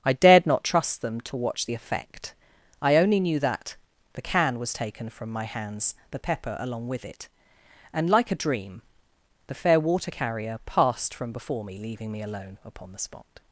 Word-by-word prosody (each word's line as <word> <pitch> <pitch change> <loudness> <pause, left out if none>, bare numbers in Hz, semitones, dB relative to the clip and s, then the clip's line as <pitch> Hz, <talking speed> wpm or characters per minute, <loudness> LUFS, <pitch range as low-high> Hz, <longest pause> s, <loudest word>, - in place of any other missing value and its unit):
I 130 - +4
dared 180 +7 +10
not - - +2
trust 170 -2 +1
them 115 0 -5
to 135 - -10
watch 120 -1 -2
the 120 - -5
effect. 115 -1 -7 0.5
I 140 +1 +5
only 195 +5 +6
knew 165 -5 0
that 140 -3 -2 0.4
the - - -10
can 125 -3 +2
was 120 0 -3
taken 115 0 -7
from 115 -1 -11
my 110 0 -5
hands 110 -1 -4 0.2
the - - -7
pepper - - -4
along 120 -1 -6
with 130 -1 -6
it; - - -13 0.6
and, 160 +2 0
like 220 0 +5
a - - +1
dream, 100 -11 -4 0.7
the - - -7
fair 165 -2 +5
water 170 +4 -1
carrier 115 -1 -5
passed - - +2
from 120 -2 -7
before 115 -2 -6
me 95 -1 -12
leaving 110 0 -9
me 105 0 -8
alone 100 -2 -10
upon 95 -4 -17
the 100 - -18
spot! - - -10
115 Hz, 190 wpm, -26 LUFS, 110-150 Hz, 0.7 s, dared